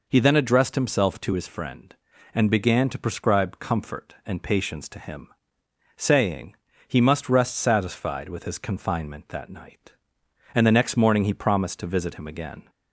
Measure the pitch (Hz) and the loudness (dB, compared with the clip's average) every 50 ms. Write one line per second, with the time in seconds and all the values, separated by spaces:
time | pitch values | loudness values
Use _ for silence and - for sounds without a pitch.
0 | _ _ - 127 113 139 147 151 135 113 123 127 131 - - 139 131 110 - 107 | _ _ 2 4 4 6 4 2 2 4 4 4 2 2 -2 -4 -4 -2 0 0
1 | 98 95 - - - - 95 90 85 - - - 80 69 65 - - _ - _ | 0 0 0 -4 -4 -4 -2 -4 -4 -8 -10 -10 -10 -10 -10 -14 -20 _ -20 _
2 | _ _ _ _ - - _ 117 110 104 107 107 101 120 113 120 131 131 - - | _ _ _ _ -20 -8 _ 0 2 2 2 2 2 2 2 4 2 0 -2 -4
3 | - 117 - - - 117 104 101 95 95 - _ - - 123 107 - - - - | -6 -6 -6 -2 0 2 2 2 2 -2 -6 _ -4 -2 -2 -2 -2 -6 -12 -12
4 | _ _ - - _ - 95 87 - - 107 98 - - - 76 71 - - - | _ _ -20 -18 _ -6 -6 -6 -2 -2 -2 -2 -2 -4 -10 -10 -12 -14 -16 -14
5 | - - 76 69 - _ _ _ _ _ _ _ _ _ _ _ _ _ _ - | -14 -12 -14 -14 -14 _ _ _ _ _ _ _ _ _ _ _ _ _ _ -6
6 | - - 147 139 113 92 78 65 60 92 _ _ _ _ _ _ _ _ - 127 | 2 2 4 4 4 0 -4 -8 -12 -16 _ _ _ _ _ _ _ _ 2 4
7 | 120 131 143 143 - - 127 127 123 - - - - 127 113 104 92 87 - - | 4 4 2 0 0 2 2 2 2 0 -4 -4 0 2 2 2 0 -4 -10 -8
8 | - 78 71 69 71 78 85 82 - - 85 - - - 98 - - - 87 82 | -8 -6 -6 -6 -10 -10 -12 -8 -8 -8 -10 -8 -6 -6 -6 -4 -4 -4 -4 -4
9 | 78 73 73 76 - _ - 76 - - 92 - - - _ _ _ - _ _ | -6 -8 -12 -14 -14 _ -12 -12 -12 -12 -18 -18 -18 -20 _ _ _ -20 _ _
10 | _ _ _ _ _ _ _ _ _ _ - 123 113 113 110 120 123 - - 117 | _ _ _ _ _ _ _ _ _ _ 2 4 6 6 6 6 4 2 2 4
11 | 113 113 107 104 98 104 101 _ - 110 101 98 95 85 - - - 87 92 92 | 4 4 4 4 2 0 -2 _ 0 2 2 2 0 -2 -6 -10 -8 -2 -2 -2
12 | 85 85 - - 76 76 78 82 80 73 71 - - _ _ _ _ _ | -2 -2 -8 -8 -12 -10 -10 -10 -10 -10 -12 -14 -20 _ _ _ _ _